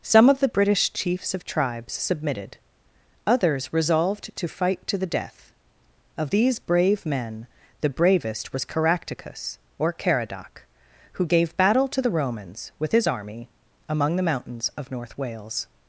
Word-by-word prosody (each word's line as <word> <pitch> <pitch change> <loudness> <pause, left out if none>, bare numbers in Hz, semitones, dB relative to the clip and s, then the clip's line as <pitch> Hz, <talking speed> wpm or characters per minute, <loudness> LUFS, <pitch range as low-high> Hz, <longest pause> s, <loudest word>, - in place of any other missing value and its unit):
Some 220 +3 +9
of 275 -1 +5
the 270 - +4
British 200 -4 +3
Chiefs 180 0 -2
of 180 - -8
Tribes 120 -6 -2
submitted. 150 - -3 0.7
Others 170 - +2
resolved 165 +5 +1
to 175 - -3
fight 180 +2 -2
to 200 - 0
the 190 - -2
death. 175 - -6 0.7
Of 155 -3 -3
these 235 +3 +3
brave 180 +3 +2
men, 120 -5 -4 0.3
the 150 - +2
bravest 160 - +1
was 130 -1 -1
Caractacus, 160 +5 -2 0.2
or - - +1
Caradoc, - - -2 0.5
who 180 - 0
gave 170 0 +2
battle 215 +9 +5
to 265 - -1
the 250 -2 +2
Romans, 115 - -4
with 155 - -2
his 230 0 +5
army, 115 +1 -4 0.4
among 155 +2 +1
the 185 - +1
mountains 125 -8 -1
of 145 -2 -8
North 120 -1 -8
Wales. 115 -5 -5
160 Hz, 150 wpm, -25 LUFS, 125-190 Hz, 0.7 s, Some